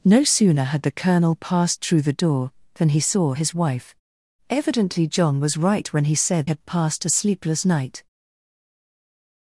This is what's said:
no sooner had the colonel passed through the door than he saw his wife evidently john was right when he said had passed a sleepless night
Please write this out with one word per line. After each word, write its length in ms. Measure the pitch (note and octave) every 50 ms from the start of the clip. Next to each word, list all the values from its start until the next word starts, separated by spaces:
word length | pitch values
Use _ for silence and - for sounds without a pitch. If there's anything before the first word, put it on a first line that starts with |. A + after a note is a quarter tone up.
| _
no 200 | F#3+ G3+ B3+ D4
sooner 400 | - - - A3 F#3 D3+ C#3 C3
had 180 | C3+ D3+ D3
the 100 | - C#3+
colonel 440 | - - - F#3 F3+ F3 E3+ E3 E3
passed 500 | _ - - F#3 F3 F3 F3 - - -
through 160 | - F3+ D#3
the 120 | C#3+ D3+ C3+
door 380 | - F3+ E3 C#3+ C3 B2+ C3 _ - - _ _
than 140 | - F3 D3+
he 100 | D3 D#3
saw 340 | D3 - - G3+ F3 C#3+
his 220 | C3 C#3+ E3 - -
wife 400 | E3+ E3+ D3+ B2+ B2 - - - _ _ _ _ _ _ _ _ _ _ _
evidently 580 | A#3+ C#4+ D4 D#4+ - B3 G3+ F3 - F3 E3
john 340 | D3+ - - F3 D3+ C#3 C#3
was 160 | C#3+ D3+ C#3+
right 340 | D#3 D#3+ F#3+ G#3+ F3+ - -
when 140 | - D3+ D3
he 100 | D3 D#3
said 320 | C#3+ - - F#3 E3 D3+
had 200 | D#3 D#3 - _
passed 400 | - F3 F3 E3 D#3 - - -
a 40 | -
sleepless 580 | - - - G#3 G3 - - D#3+ D#3+ D#3 -
night 360 | F#3 F3 D3 C3 B2+ - - _ _ _ _ _ _ _ _ _ _ _ _ _ _ _ _ _ _ _ _ _ _ _ _ _ _ _ _ _